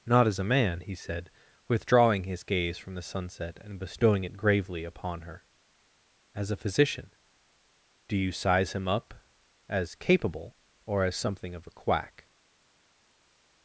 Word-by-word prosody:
"Not 120 0 +7
as 100 -3 0
a - - 0
man," 105 -6 +3
he 95 +1 -8
said, 85 0 -8 0.4
withdrawing 115 -3 +5
his 90 -1 -6
gaze 90 -3 0
from 95 - -12
the 90 - -7
sunset 90 -2 -8
and 100 -2 -12
bestowing 95 +1 +2
it 90 +3 -8
gravely 100 -4 +2
upon 85 0 -8
her. 85 -1 -15 0.9
"As 100 +1 -5
a 105 - -1
physician. 125 +10 +1 1.0
Do - - -3
you 95 -1 +1
size 95 -1 +2
him 95 -1 -4
up 105 +5 -1 0.5
as 95 -4 -2
capable 180 - +1 0.3
or 100 -2 +1
as 90 -1 -1
something 95 -3 -4
of 85 -1 -13
a - - -16
quack?" - - -2
95 Hz, 150 wpm, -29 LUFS, 90-105 Hz, 1.0 s, Not